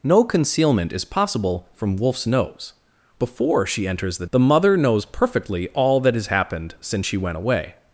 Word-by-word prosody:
No 200 +7 +6
concealment 150 - +2
is 95 0 -4
possible 95 - -2
from 100 -3 -3
wolf's 130 +4 -1
nose; 125 +3 -2 0.5
before - - 0
she 100 - -2
enters 95 -1 -4
the 90 - -8
the 130 - +3
mother 155 +10 +6
knows 115 - +2
perfectly 105 - -2
all 135 0 +2
that 130 -2 +3
has 105 -3 -3
happened 85 -4 -2
since 105 -3 -4
she 100 -1 -2
went 85 -4 -4
away. - - -2
110 Hz, 175 wpm, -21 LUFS, 95-140 Hz, 0.5 s, No